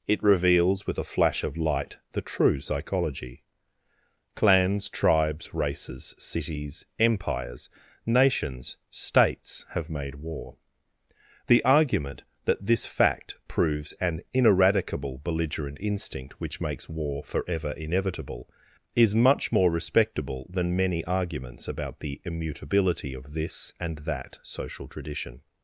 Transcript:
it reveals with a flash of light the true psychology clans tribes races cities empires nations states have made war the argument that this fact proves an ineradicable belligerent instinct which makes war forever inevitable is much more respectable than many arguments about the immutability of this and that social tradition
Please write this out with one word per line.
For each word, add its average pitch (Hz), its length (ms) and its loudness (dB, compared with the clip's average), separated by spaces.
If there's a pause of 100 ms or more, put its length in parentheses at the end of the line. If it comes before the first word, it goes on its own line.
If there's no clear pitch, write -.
it 107 160 0
reveals 92 640 4
with 87 100 -2
a 92 60 -4
flash 82 400 2
of 71 140 -4
light 76 400 -2 (160)
the 104 80 -2
true 104 380 2
psychology 73 840 -4 (920)
clans 98 540 4
tribes 78 640 2
races 71 640 -4
cities 73 680 -4 (140)
empires 64 720 -2 (360)
nations 117 720 0 (120)
states - 840 0
have 80 180 -4
made 69 260 -6
war 69 400 -8 (920)
the 120 160 6
argument 117 600 2 (220)
that - 200 0
this 117 200 4
fact - 500 0 (120)
proves 76 460 0
an 85 280 -4 (120)
ineradicable 92 920 2
belligerent 78 560 -2
instinct 101 600 -4
which 80 220 -6
makes 73 280 -4
war 73 340 -4
forever 78 480 -4
inevitable 78 760 -4 (460)
is 110 200 6
much 127 360 4
more 92 200 6
respectable 73 760 0
than 87 260 0
many 92 300 0
arguments 85 640 -4
about 69 320 -6
the 71 240 -4
immutability 82 880 -2
of 64 200 -10
this 78 440 -4
and 80 220 -4
that 71 420 -6
social 69 460 -8
tradition 71 540 -8 (220)